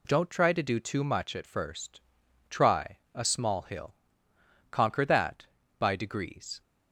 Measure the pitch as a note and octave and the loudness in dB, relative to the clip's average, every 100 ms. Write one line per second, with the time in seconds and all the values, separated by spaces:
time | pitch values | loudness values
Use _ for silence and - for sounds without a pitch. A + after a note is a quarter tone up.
0 | - D3 F3 - E3+ E3+ C#3 A#2 - C#3 | 2 0 0 2 2 2 0 -2 -2 -4
1 | C#3+ G#2+ - F#2 - G#2 D#2 - - - | 0 -2 -2 -8 -6 -6 -6 -10 -14 -18
2 | _ _ _ _ _ - C3 F2 - - | _ _ _ _ _ 4 6 6 -2 -16
3 | _ - A#2+ - A2 F#2+ - F#2+ - _ | _ -4 -2 0 0 -2 -6 -12 -12 _
4 | _ _ _ _ _ _ _ - A2 - | _ _ _ _ _ _ _ 2 2 2
5 | C#3 C#3+ D#2+ - - _ _ _ G#2 G2 | 2 2 2 -8 -20 _ _ _ -2 0
6 | G#2+ G#2+ F2+ - - - _ _ _ | -4 -6 -8 -10 -14 -16 _ _ _